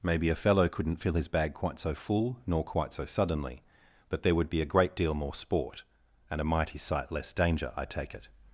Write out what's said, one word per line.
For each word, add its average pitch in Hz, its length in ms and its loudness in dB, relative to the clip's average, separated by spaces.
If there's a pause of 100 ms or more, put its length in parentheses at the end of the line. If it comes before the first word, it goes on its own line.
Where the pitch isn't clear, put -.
Maybe 82 260 2
a 80 60 4
fellow 98 320 4
couldn't 80 340 -2
fill 90 120 0
his 82 140 0
bag 78 260 0
quite 78 260 -6
so 80 140 -2
full, 113 540 -2
nor 82 160 2
quite 76 280 -2
so 71 140 -4
suddenly, 76 560 -2 (480)
but - 140 -4
there 90 120 6
would 82 140 2
be 80 120 0
a 73 100 -2
great 92 240 4
deal 80 180 2
more 73 220 -4
sport, - 480 -2 (460)
and 78 120 -4
a 76 40 0
mighty 80 340 0
sight - 320 -2
less 73 220 -6
danger, 82 420 2
I 71 100 -4
take - 300 -8
it!" - 160 -16 (240)